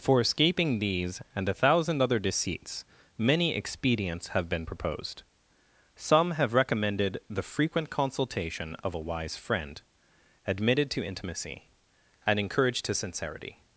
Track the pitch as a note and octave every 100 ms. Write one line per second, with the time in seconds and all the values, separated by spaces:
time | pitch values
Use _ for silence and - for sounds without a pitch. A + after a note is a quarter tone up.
0 | - C3 A2+ - D#3+ F3+ E3 A2+ G2+ F#2
1 | F2+ - - G2+ F#2+ - C3 E3+ D#3+ D3+
2 | B2+ A#2 F#2+ - - E2+ - - - -
3 | _ - A2+ D#3+ E3+ G#2+ - - B2+ A2
4 | F#2+ E2+ - G2 E2+ E2+ D#2+ D#2+ E2 D2+
5 | - - _ _ _ _ _ _ _ -
6 | - D#3 F3 D#3+ B2 A#2+ C3 A2+ G#2 G2+
7 | G2 F#2 _ G2 - - D#3 E3 D#3 -
8 | C#3 - C3 - E2 - D#2+ - F#2+ E2
9 | D#2+ E2 D#2+ - - G2+ C#2+ D2+ _ _
10 | _ _ _ _ - G2 A2 C3 C#3+ -
11 | F2+ F#2 F#2 D#2+ D#2 B1+ _ _ _ _
12 | _ _ - G#2 G2+ - B2+ A#2+ - G#2
13 | G2 - D#2+ - - - _